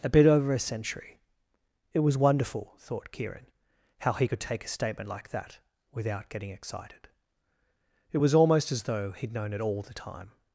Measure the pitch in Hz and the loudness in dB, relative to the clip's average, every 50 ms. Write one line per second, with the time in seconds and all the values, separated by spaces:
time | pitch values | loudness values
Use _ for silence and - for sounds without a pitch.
0 | - 131 - 156 147 156 151 147 139 139 139 123 - - 117 110 110 - - - | -2 6 8 8 10 10 8 6 4 2 -2 -2 -2 -4 -6 -6 -6 -8 -10 -10
1 | - - - _ _ _ _ _ _ _ _ _ _ _ _ _ _ _ _ 160 | -14 -20 -20 _ _ _ _ _ _ _ _ _ _ _ _ _ _ _ _ 2
2 | 151 147 135 131 139 139 139 139 120 - - 113 - - - _ - - 120 104 | 2 2 4 4 4 4 4 4 0 -2 -4 -10 -10 -10 -20 _ -12 -10 -10 -10
3 | - - - - 120 95 90 - - _ _ _ _ _ _ _ _ _ _ _ | -10 -14 -10 -10 -8 -8 -10 -14 -18 _ _ _ _ _ _ _ _ _ _ _
4 | - 123 110 - 131 117 - - - - 117 107 - - - - 113 110 107 - | -2 -2 0 2 0 0 0 -6 -4 -6 -6 -6 -6 -10 -6 -4 -4 -4 -4 -8
5 | 107 104 95 104 - - - 98 - - - _ _ _ _ _ _ _ _ 117 | -10 -10 -10 -12 -10 -8 -10 -10 -10 -10 -20 _ _ _ _ _ _ _ _ -6
6 | 107 110 104 98 95 _ - 107 98 98 92 - - - - 90 - - - _ | -6 -4 -6 -6 -10 _ -10 -10 -10 -10 -12 -14 -14 -12 -12 -12 -14 -14 -20 _
7 | - _ _ _ _ _ _ _ _ _ _ _ _ _ _ _ _ _ _ _ | -20 _ _ _ _ _ _ _ _ _ _ _ _ _ _ _ _ _ _ _
8 | _ _ - 151 147 139 147 156 165 160 160 156 - - 135 117 - - 113 104 | _ _ -2 0 2 4 6 6 6 6 4 2 2 -2 -6 -6 -4 -4 -4 -4
9 | 101 98 92 - - 113 113 113 107 104 104 101 110 110 101 101 98 - - - | -4 -6 -8 -10 -12 -8 -8 -8 -6 -6 -6 -4 -4 -4 -4 -4 -8 -10 -14 -14
10 | - - - - 95 107 _ _ _ _ | -14 -14 -14 -14 -18 -20 _ _ _ _